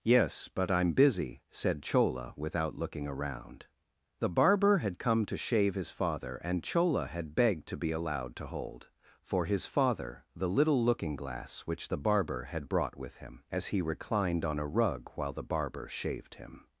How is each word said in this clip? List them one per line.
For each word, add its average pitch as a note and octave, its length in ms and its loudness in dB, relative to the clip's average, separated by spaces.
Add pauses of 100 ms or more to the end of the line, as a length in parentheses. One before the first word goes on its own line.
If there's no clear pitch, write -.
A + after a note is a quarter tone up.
"Yes, A2 460 4
but F#2 220 0
I'm F2 220 4
busy," F2+ 480 4 (100)
said E2 320 -2
Chola, B1+ 520 0
without D#2 400 -2
looking D2+ 320 -4
around. C#2 600 -6 (520)
The A2 100 0
barber F#3+ 480 4
had G2+ 220 -2
come A2+ 260 2
to G#2+ 120 -4
shave G2+ 380 2
his F#2+ 160 -4
father, D2 520 -2
and F2 200 0
Chola D#3 440 0
had D#2 280 -6
begged G#2+ 320 2
to F2 100 -6
be D#2+ 140 0
allowed D2+ 460 -2
to C#2+ 100 -6
hold B1 420 -8 (340)
for F2+ 220 0
his F#2+ 220 0
father F#2 580 -2 (100)
the F2+ 140 0
little C3 340 4
looking A2+ 320 0
glass C2 460 -8
which - 260 -4
the D#2+ 100 -2
barber D2 480 0
had D2 220 -4
brought D#2+ 300 0
with C2 200 -8
him, B1+ 340 -14
as F2+ 160 -2
he G2 140 0
reclined E2+ 600 0
on D2+ 160 0
a D2+ 80 -2
rug D2+ 460 0
while C#2+ 200 -2
the C#2+ 100 -6
barber C#2 440 -4
shaved - 480 -6
him. - 300 -14 (160)